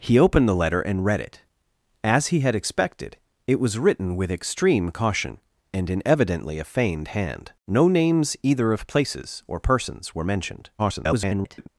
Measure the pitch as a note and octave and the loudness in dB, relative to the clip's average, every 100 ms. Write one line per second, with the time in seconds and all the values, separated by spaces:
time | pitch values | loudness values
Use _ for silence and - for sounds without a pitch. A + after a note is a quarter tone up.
0 | - A#2 F#3 D#3+ A#2 F2+ E2 F2 - F#2+ | 4 6 6 6 4 2 2 0 -2 -2
1 | F#2+ G#2 - - _ _ _ _ _ _ | 0 -2 -4 -16 _ _ _ _ _ _
2 | A2 B2 - E3+ C3+ A2 - - F#3 - | 0 0 2 0 0 -2 -2 -2 -4 -6
3 | - - _ _ - C3 B2 G#2+ F3+ - | -16 -16 _ _ 0 2 2 2 0 2
4 | F#2 F2+ F2+ F2+ - - F#3 B2+ E2+ - | -4 -2 -2 -4 -6 0 2 2 0 -2
5 | A2+ - - G#1 _ _ _ F#2+ F2+ F#2+ | -2 -2 -6 -12 _ _ _ -6 -2 -2
6 | - D#3 G#2 E2+ C2+ D#2 D2 - A2+ D#2 | 0 2 2 -2 -6 -10 -6 -2 -2 -4
7 | D2+ G#2 F2+ G1+ - _ - G#2+ E3+ F3+ | -6 -6 -6 -8 -16 _ -2 4 4 4
8 | E3 E3 D3 - C3 C3 A2+ G#2+ - D3 | 2 2 0 -2 0 2 2 0 0 -2
9 | C#3+ - - - - F2 - B2+ - B1 | -2 -6 -12 -16 -10 -6 0 0 -2 -12
10 | - E2 F2 G2+ - - - - G#2 - | -10 -6 -4 -4 -6 -12 -20 -4 -2 -2
11 | - A2+ G2 G2 G2 - - | -2 0 0 -2 -4 -10 -20